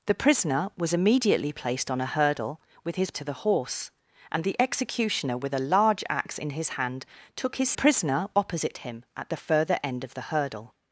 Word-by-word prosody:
The 205 - +4
prisoner 195 - +3
was 170 -1 -1
immediately 200 - +4
placed 130 -1 -3
on 130 0 -1
a 130 - -1
hurdle, 150 +1 0 0.2
with 170 0 -5
his 185 0 -1
to 145 - -6
the 145 -2 -7
horse; 205 -12 0 0.4
and 160 - 0
the 195 +2 -1
executioner, 230 - 0
with 140 +2 -5
a 135 0 -1
large 210 +4 +5
axe - - -2
in 150 -1 -5
his 160 +2 -3
hand, 130 +1 -3 0.3
took 255 0 -4
his 265 -1 +2
prisoner 190 - +3
opposite 195 -5 0
him 120 -2 -10
at - - -9
the 165 - -3
further 155 0 +2
end 130 -3 -4
of 130 - -10
the 130 - -8
hurdle. 135 -7 -3
155 Hz, 190 wpm, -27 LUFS, 135-200 Hz, 0.4 s, large